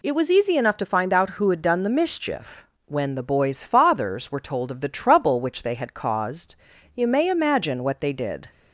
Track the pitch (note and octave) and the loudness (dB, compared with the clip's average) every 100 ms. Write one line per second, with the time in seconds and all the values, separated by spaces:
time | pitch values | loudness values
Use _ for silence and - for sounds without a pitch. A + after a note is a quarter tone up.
0 | - D4 E4 F#4 G4+ D#4+ A3+ G#3 G3 F#3 | -2 -2 4 4 4 2 2 0 0 0
1 | F#3 F#3 F#3+ F#3 G3+ E3+ E3 F3 G3 C4 | 4 2 2 0 0 2 2 0 0 0
2 | E4 - - D2 - - - _ _ D3 | 0 -2 -4 -8 -12 -20 -20 _ _ -4
3 | C#3 C3 B2+ C#3 C#3 C3+ - A#3 E4 A3 | -2 -4 -2 0 0 -2 2 4 4 2
4 | G#2 G2+ - C#3 - C3+ B2 B2+ C#3 - | -2 -4 -6 -8 -6 -6 -6 -6 -6 -2
5 | - D#4+ D#3 B2 B2+ - A#2+ A#2 C3 - | 4 4 4 0 -2 -6 -6 -6 -8 -6
6 | B2+ A2 G#2+ D#3+ - - _ - _ - | -4 -2 -4 -8 -14 -16 _ -20 _ -2
7 | A#3+ C4 F4 F4+ D4+ C#4 D#3 B2+ C3 C#3 | 0 2 2 0 2 0 0 -2 -2 -2
8 | C#3+ C3+ A2 D#2 - _ _ | -4 -2 -4 -6 -12 _ _